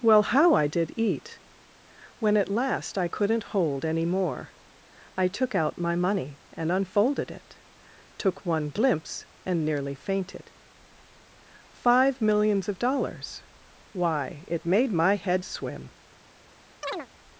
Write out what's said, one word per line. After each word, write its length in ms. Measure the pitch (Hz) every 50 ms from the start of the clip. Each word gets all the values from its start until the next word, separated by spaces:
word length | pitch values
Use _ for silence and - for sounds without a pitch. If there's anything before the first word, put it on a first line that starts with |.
| -
Well, 200 | 220 220 214 208
how 320 | - 214 262 330 359 262
I 100 | 160 151
did 280 | 147 - 175 165 165 -
eat! 420 | - 226 220 156 - - - - - - - - - - - - - - - - - - - -
When 180 | - 220 214 208
at 140 | 208 190 -
last 480 | 196 226 262 269 185 143 147 - -
I 100 | 196 175
couldn't 360 | 170 - - 208 196 226 233 - - -
hold 320 | 202 175 151 139 135 160
any 180 | 160 160 165 165
more, 480 | 170 180 190 190 156 123 - - - - - - - - - - - - - - - -
I 120 | - 185
took 260 | 185 185 - 262 247 -
out 240 | 180 156 151 -
my 180 | - 170 170 170
money 440 | 175 180 185 208 185 131 147 139 - - - -
and 180 | - 160 160
unfolded 580 | 180 190 196 - - 208 208 269 285 - 139 -
it, 280 | - - - - - - - - - - - - - - - - -
took 260 | - - 185 180 - -
one 280 | 175 165 156 151 151
glimpse 560 | - 202 233 269 185 160 - - - - - - - - -
and 180 | 185 180 165 151
nearly 300 | 156 151 143 139 139 139
fainted. 560 | - - - 196 196 185 - - - - - - - - - - - - - - - - - - - - - - - - - - - - -
Five 500 | - - - 247 240 254 262 277 262 -
millions 480 | 220 214 208 208 214 214 208 196 190
of 120 | - 196 -
dollars! 640 | 240 247 277 277 180 - - 139 - - - - - - - - - - - - - -
Why, 520 | - 185 175 170 160 147 135 131 - 143 165
it 180 | - 170 160 -
made 260 | 170 175 214 269 247
my 260 | 208 165 165 185 208
head 280 | 202 - 196 180 185 185
swim. 460 | - - - 139 127 143 143 135 131 - - - - - - - - - - - - - - - - - - - 554 415 349 269 - - - - - -